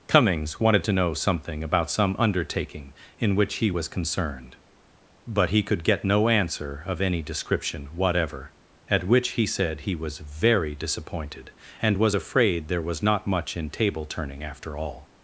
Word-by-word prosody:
Cummings 75 -3 +4
wanted 110 -2 +5
to 105 - +2
know 90 -3 +2
something 80 -3 -2
about 85 +1 +1
some 100 -3 +2
undertaking 85 -9 -1 0.2
in 100 -3 +1
which 105 0 +2
he 110 -3 +1
was 85 -3 -2
concerned, 80 -8 -4 0.7
but 105 -3 +1
he 105 0 +4
could 85 -4 -2
get - - +3
no 105 +3 +4
answer 85 -9 0
of 95 -1 -4
any 90 -4 +1
description 70 0 -3
whatever, 80 -4 -1 0.3
at 90 - +2
which 125 +3 +4
he 115 -3 +1
said 80 -8 -1
he 90 +4 -3
was 80 -2 -6
very 75 +2 +1
disappointed 75 +1 -6 0.3
and 105 -3 +3
was 110 0 +3
afraid 100 - +2
there 85 -2 -1
was 85 -1 -4
not 105 0 +2
much 90 -3 -1
in 80 -3 -5
table 100 -8 -1
turning 75 -2 -7
after 75 0 -9
all. 75 -1 -8
85 Hz, 170 wpm, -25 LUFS, 75-100 Hz, 0.7 s, wanted